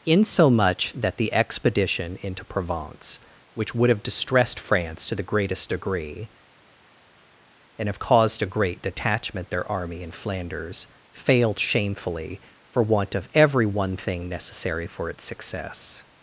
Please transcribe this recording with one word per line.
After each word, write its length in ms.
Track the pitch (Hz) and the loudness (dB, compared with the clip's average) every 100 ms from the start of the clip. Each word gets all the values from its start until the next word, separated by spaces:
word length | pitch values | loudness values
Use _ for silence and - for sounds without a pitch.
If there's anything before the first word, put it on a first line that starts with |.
Insomuch 880 | - 170 214 - 151 117 95 92 - | 4 4 4 6 6 8 4 2 -4
that 240 | 135 104 - | -2 -4 -2
the 140 | 110 | 0
expedition 840 | 107 - - 123 104 95 - 87 95 | 0 0 0 2 2 0 -2 -6 -8
into 220 | 98 92 | -8 -10
Provence, 760 | - 101 85 82 73 - - - - - _ | -6 -6 -4 -6 -8 -10 -8 -8 -12 -20 _
which 220 | - 110 | -6 -4
would 160 | 117 120 | 2 2
have 100 | 107 | 4
distressed 580 | - - - 131 117 - | 2 0 2 2 2 0
France 460 | - 95 82 80 | 0 0 0 -4
to 80 | - | -4
the 80 | 98 | -4
greatest 480 | 92 107 95 92 - | -2 -2 0 -2 -2
degree, 600 | 92 101 92 76 82 113 _ _ _ _ _ _ _ _ _ _ _ _ _ _ - | -4 -2 -4 -4 -10 -14 _ _ _ _ _ _ _ _ _ _ _ _ _ _ -6
and 120 | 104 | -4
have 100 | 101 | -4
caused 460 | - 117 110 - | 4 6 6 2
a 80 | 101 | -2
great 320 | 107 95 87 | 0 0 0
detachment 680 | 98 - 117 104 - 95 90 | -6 -4 -2 -2 -4 -8 -6
their 200 | 90 - | -6 -4
army 320 | 101 87 85 | -4 -4 -8
in 80 | 85 | -12
Flanders, 760 | - 107 95 87 82 82 - - - _ | -8 -6 -6 -6 -8 -6 -6 -6 -14 _
failed 480 | - - 127 117 101 | -4 2 4 4 0
shamefully, 840 | - 120 101 98 92 82 80 92 - _ _ | 0 0 0 -4 -6 -6 -8 -12 -14 _ _
for 140 | 127 | 0
want 320 | 110 107 98 | 2 2 2
of 120 | 98 - | -4 0
every 320 | 156 151 135 | 4 6 4
one 320 | 110 101 95 92 | 2 0 -2 -2
thing 320 | - 90 90 | -4 -4 -6
necessary 560 | 87 - - 92 82 | -6 -4 -2 -2 -4
for 240 | 85 - 85 | -6 -8 -8
its 140 | - | -4
success. 800 | - - - 87 76 - - - - _ | -6 -2 -2 -2 -8 -6 -6 -6 -12 _